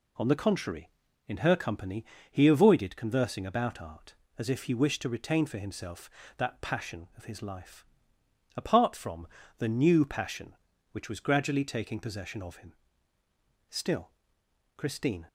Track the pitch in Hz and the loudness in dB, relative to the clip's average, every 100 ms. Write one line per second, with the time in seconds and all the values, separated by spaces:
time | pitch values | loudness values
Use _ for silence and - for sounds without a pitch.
0 | _ - 120 143 220 196 - 80 - _ | _ -4 0 2 2 0 -2 -8 -12 _
1 | _ _ - 101 151 180 - 104 95 104 | _ _ -10 0 2 2 0 -4 -6 -8
2 | - - - - 147 139 214 175 92 - | -10 -20 -6 4 6 8 8 8 2 -6
3 | 110 131 120 - 95 110 120 - 82 78 | -2 0 0 -4 -6 -4 -4 -6 -16 -16
4 | - _ _ - 113 127 - 120 143 - | -20 _ _ -8 -4 -4 -2 2 2 2
5 | 131 113 - 160 147 104 101 - 90 85 | -4 -6 -2 0 0 -4 -8 -8 -12 -12
6 | - - - - 123 - - 123 - 85 | -16 -20 -20 -6 -6 -6 -6 -6 -6 -14
7 | 85 - - 107 101 95 - - _ _ | -16 -18 -14 -10 -10 -12 -16 -20 _ _
8 | _ _ _ _ _ - - 226 240 - | _ _ _ _ _ -12 4 4 4 -2
9 | - 85 85 - - _ 117 117 151 170 | -10 -10 -14 -18 -20 _ 0 4 6 6
10 | 143 - 98 - 80 _ _ _ _ 107 | 4 -2 -6 -8 -14 _ _ _ _ -12
11 | - 101 - 143 135 139 139 120 104 107 | -8 -6 0 2 2 -2 -2 -6 -6 -6
12 | 117 98 90 110 90 - 87 _ _ _ | -6 -8 -8 -8 -10 -12 -20 _ _ _
13 | _ _ _ _ _ _ _ - - 131 | _ _ _ _ _ _ _ -6 -2 -2
14 | - _ _ _ _ _ _ - 147 - | -4 _ _ _ _ _ _ -8 -6 -2
15 | 147 90 82 | -2 -2 -8